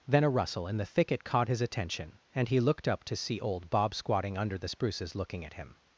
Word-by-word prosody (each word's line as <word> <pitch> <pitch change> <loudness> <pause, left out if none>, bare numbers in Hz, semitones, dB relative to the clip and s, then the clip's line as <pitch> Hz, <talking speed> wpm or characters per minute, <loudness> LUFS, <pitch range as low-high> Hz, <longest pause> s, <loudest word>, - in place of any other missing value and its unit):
Then 145 +3 +7
a 150 - +6
rustle 125 -9 0
in 110 - -2
the 100 - -1
thicket 170 +10 +2
caught 120 -2 +3
his 125 -2 0
attention 90 -5 -3
and 125 -2 +1
he 130 +2 +4
looked 150 +5 +2
up - - +1
to - - -4
see - - -2
old 90 -4 -4
Bob 105 +1 +3
squatting 95 +1 -1
under 100 -1 -1
the - - -6
spruces - - -3
looking 90 - -5
at 75 - -13
him. - - -14
105 Hz, 240 wpm, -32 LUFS, 95-125 Hz, -, Then